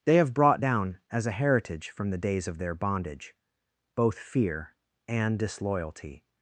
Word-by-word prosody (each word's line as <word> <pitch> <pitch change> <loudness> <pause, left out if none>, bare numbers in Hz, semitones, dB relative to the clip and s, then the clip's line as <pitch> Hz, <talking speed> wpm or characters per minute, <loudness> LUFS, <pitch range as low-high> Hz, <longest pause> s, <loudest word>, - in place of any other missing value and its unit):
They 155 +1 +7
have 165 -7 +6
brought 145 +1 +6
down 105 -9 0
as 115 0 -1
a 120 - 0
heritage 115 - +1
from 105 -1 -5
the 95 - -2
days 95 0 -2
of 90 -3 -6
their 85 0 -4
bondage 90 -6 -4 0.6
both 115 -2 +2
fear 85 - -2 0.3
and 110 -2 0
disloyalty. 100 -6 -5
100 Hz, 160 wpm, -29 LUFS, 90-120 Hz, 0.6 s, They